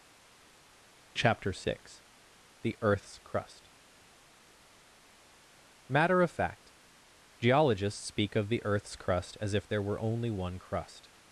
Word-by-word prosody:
CHAPTER - - +3
six - - -6 0.6
THE 115 -2 -3
EARTH'S 100 -2 +1
CRUST - - -7 2.2
Matter 170 +7 +6
of 175 -4 +5
fact - - -4 0.6
Geologists 120 -6 +4
speak 105 -3 -2
of 105 -2 +1
the 120 -2 -1
Earth's 105 0 -1
Crust 90 -1 -2
as 105 -1 -4
if 105 -1 -1
there 105 -1 0
were 105 +1 -3
only 115 +1 -1
one 90 -3 -5
Crust. 95 - -8
105 Hz, 110 wpm, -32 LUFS, 100-120 Hz, 2.2 s, Matter